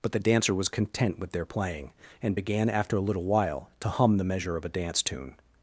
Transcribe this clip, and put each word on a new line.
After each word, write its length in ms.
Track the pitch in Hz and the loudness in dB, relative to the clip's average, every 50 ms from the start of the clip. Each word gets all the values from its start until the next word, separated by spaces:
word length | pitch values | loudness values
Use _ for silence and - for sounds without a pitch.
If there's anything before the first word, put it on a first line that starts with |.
But 100 | - - | -2 0
the 80 | - 107 | 0 2
dancer 340 | 95 110 113 113 - - 98 | 4 6 4 6 4 2 0
was 140 | 92 95 - | 2 0 -2
content 500 | - - 104 - - - 127 104 85 - | 0 0 -2 -2 0 0 0 0 0 -4
with 120 | 92 87 | -8 -6
their 140 | - 87 82 | -4 -6 -6
playing 460 | - - 110 98 92 82 76 67 67 _ _ - - - _ | -4 -4 -4 -4 -4 -4 -8 -10 -14 _ _ -20 -20 -14 _
and 140 | - 107 98 | -4 -2 -2
began 360 | 98 92 107 104 107 110 113 | -2 -2 -2 0 2 2 2
after 280 | 104 107 104 - 117 | 2 0 0 0 0
a 40 | 101 | 0
little 220 | 98 101 104 92 87 | 0 0 -2 -2 0
while 460 | 95 104 107 101 82 71 67 - - _ _ | 2 2 2 2 2 -2 -6 -8 -12 _ _
to 80 | - 101 | -6 -4
hum 280 | - - 131 113 107 | 2 4 4 4 6
the 60 | 95 92 | 4 2
measure 320 | 92 92 92 85 92 85 | 0 -2 -2 -2 -2 -4
of 100 | 82 - | -4 -4
a 40 | 87 | -4
dance 340 | - 92 87 85 - - - | -4 -4 -4 -2 -2 -2 -2
tune. 320 | - - 65 67 67 - _ _ _ _ _ | -2 -6 -8 -10 -12 -14 _ _ _ _ _